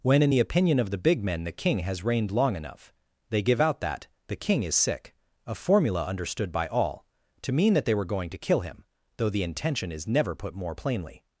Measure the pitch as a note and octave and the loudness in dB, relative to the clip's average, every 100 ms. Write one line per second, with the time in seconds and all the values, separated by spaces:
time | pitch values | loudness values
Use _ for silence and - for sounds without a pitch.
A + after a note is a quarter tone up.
0 | B2+ C#3+ D3 C3+ A2+ F3 F#3 C#3 G#2 F#2+ | 4 6 6 4 2 2 4 4 2 2
1 | D3 D#3 G2+ E2+ E2+ - F#3+ A2 E2+ F#2 | 2 2 0 -2 -4 -2 -2 0 -2 -4
2 | G2 A#2+ G#2 G#2 C3+ F2+ D2 - - _ | -2 0 0 0 0 -2 -8 -14 -20 _
3 | _ _ _ G#2+ G#2 A#2+ D#3+ - D#2+ B1+ | _ _ _ 0 2 2 2 0 -6 -6
4 | - _ - G2+ - F3 F2 - - D2+ | -10 _ -10 -6 0 0 0 0 -2 -4
5 | - _ _ _ - A2 - G3+ C#3 F2+ | -10 _ _ _ -10 -6 2 4 4 0
6 | D#2+ F#2 E2+ - F#2+ E2+ E2+ A#2+ E2+ - | -2 -4 -6 -4 -2 -2 -2 0 0 -4
7 | _ _ _ _ - C3+ G#3+ F3+ B2 G#2+ | _ _ _ _ -2 2 4 2 2 0
8 | F2+ G2 F2 F#2 - D3+ F2 - - _ | 0 -4 -4 -8 0 0 0 -12 -20 _
9 | _ - A2 G2+ F2 D#2+ D#3 C#3+ F#2 D#2 | _ -2 0 0 -2 -2 -4 -2 -6 -6
10 | D#2+ C3 A2 D#2+ G2 F2 F2 D#2 C#3 A#2 | 0 0 0 -4 -8 -6 -8 -4 -4 -4
11 | D#2 - _ _ | -6 -14 _ _